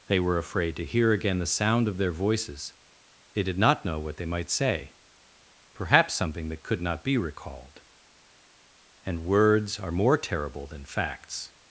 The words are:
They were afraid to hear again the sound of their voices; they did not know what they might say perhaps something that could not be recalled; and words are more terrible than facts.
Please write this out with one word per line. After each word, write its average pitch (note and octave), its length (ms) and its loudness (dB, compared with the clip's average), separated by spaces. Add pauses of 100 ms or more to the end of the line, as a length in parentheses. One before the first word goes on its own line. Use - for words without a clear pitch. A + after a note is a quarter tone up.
They G2 120 4
were F2+ 200 2
afraid E2 380 -2
to E2+ 80 -6
hear A2+ 260 2
again G2 260 2
the F2+ 80 0
sound A2 420 2
of G2 100 -2
their F#2 140 2
voices; F2+ 640 -2 (600)
they G#2 100 0
did F2+ 160 -2
not C3 260 4
know D#2+ 140 0
what D2+ 180 -6
they F2+ 80 -8
might E2+ 240 -4
say F2 460 -2 (800)
perhaps C3 400 2
something D#2+ 360 -4
that D#2 140 -8
could F#2+ 180 -2
not E2+ 220 -2
be C3+ 140 0
recalled; C#2 640 -8 (1200)
and E2 180 -4
words G#2 560 4
are F#2 120 -6
more G#2+ 260 4
terrible D2 500 -4
than D2 180 -12
facts. - 680 -6 (160)